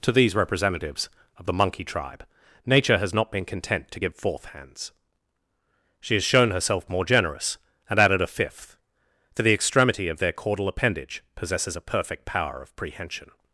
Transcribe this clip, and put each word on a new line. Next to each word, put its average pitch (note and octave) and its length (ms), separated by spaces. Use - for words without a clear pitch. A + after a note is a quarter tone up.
To - 100
these A#2 220
representatives F2+ 760
of F2+ 80
the F2+ 80
monkey F#2 320
tribe C#2 400
nature B2+ 320
has G2 160
not A2 160
been F#2+ 120
content - 460
to - 100
give F2+ 160
fourth E2+ 340
hands C2+ 440
she - 140
has G2 100
shown A#2+ 260
herself F#2 360
more F#2 180
generous, F#2 520
and G#2 100
added F#2+ 220
a F2+ 60
fifth, - 500
for - 60
the A2 140
extremity A#2 520
of D#2+ 120
their F2 140
caudal G2 360
appendage F2+ 540
possesses F2 400
a E2+ 60
perfect - 460
power C2+ 340
of - 160
prehension. - 540